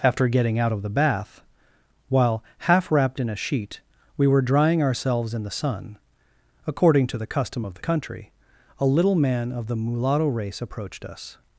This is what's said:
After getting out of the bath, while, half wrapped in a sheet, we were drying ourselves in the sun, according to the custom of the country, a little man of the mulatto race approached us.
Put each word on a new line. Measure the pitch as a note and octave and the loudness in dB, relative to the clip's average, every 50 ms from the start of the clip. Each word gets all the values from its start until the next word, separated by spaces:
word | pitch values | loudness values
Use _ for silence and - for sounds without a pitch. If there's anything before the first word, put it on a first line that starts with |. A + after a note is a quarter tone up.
| - | 2
After | B2+ - - C3 | 2 2 2 0
getting | B2 A#2 B2+ A#2 A#2 A2+ | 2 2 2 2 2 0
out | A#2 A#2 A2+ | 0 0 0
of | A2+ G2+ | -2 -2
the | G2 G#2 | -4 -4
bath, | G2+ C3+ D3+ D3+ A2+ G2 G#2 - - - _ _ _ _ _ _ _ _ _ _ _ _ _ _ | 0 0 0 0 0 -2 -6 -10 -16 -20 _ _ _ _ _ _ _ _ _ _ _ _ _ _
while, | C3 C3 B2+ A#2 A2+ A2 _ - - _ | 2 2 4 2 0 -2 _ -14 -20 _
half | - - F3 F#3 F3+ - | 2 2 2 2 4 2
wrapped | D#3 D3 C3+ C3 C3 - | 2 2 2 2 0 -4
in | B2+ A2+ | -4 -4
a | G#2+ | -4
sheet, | - - - D3 A#2+ G2+ - - - _ _ _ _ _ _ _ | -6 -4 -4 -4 -4 -4 -6 -12 -20 _ _ _ _ _ _ _
we | - C#3 C#3 | 2 4 4
were | C#3 C#3 | 4 4
drying | C3 A#2+ C3+ C#3+ D3+ D#3+ E3+ E3 | 4 4 2 4 4 4 2 2
ourselves | D3+ C3+ B2+ - - C3+ B2 A#2+ A#2 A2+ A2+ | 2 0 0 -2 -2 -2 -2 0 -2 -4 -4
in | A2+ G#2+ | -6 -6
the | G#2 | -6
sun, | - - - C#3+ A2+ G2 G2 G2 G#2+ - _ _ _ _ _ _ _ _ _ _ _ _ _ | -6 -4 -4 -4 -4 -4 -8 -12 -16 -18 _ _ _ _ _ _ _ _ _ _ _ _ _
according | - D3 - F#3 E3 C#3+ C#3+ C3 B2 | -8 -2 4 4 6 6 6 2 2
to | - A2+ | -2 -6
the | A2 | -8
custom | - - - B2 - - B2+ G#2+ | -4 -4 -4 -4 -2 -4 -6 -6
of | G2+ F2+ | -6 -10
the | - | -8
country, | - - E3 D#3 - - G2+ G2 - - _ _ _ _ _ _ _ _ _ - | -4 -2 -2 -2 -4 -6 -12 -14 -14 -18 _ _ _ _ _ _ _ _ _ -2
a | C#3 | 0
little | C3+ C3+ D#3+ F3 G3 G3 | 2 2 4 4 4 4
man | F3 C#3+ C3 B2+ A#2+ A#2 A#2+ | 4 2 2 2 0 -2 -4
of | B2+ A#2+ A2+ | -4 -6 -6
the | A2 A#2+ | -4 -4
mulatto | A2 A2+ A#2 A#2+ A#2 B2 C3 C#3+ D3+ D#3+ | -2 -2 -2 -2 -2 0 0 0 2 0
race | D3+ A#2+ A2+ G#2 G2 - - | 0 -2 -2 -4 -6 -6 -8
approached | A#2+ - - - G#2 F#2+ - - - | -10 -8 -8 -10 -10 -10 -10 -12 -12
us. | F#2+ - - - - - _ _ _ _ | -14 -14 -14 -16 -18 -20 _ _ _ _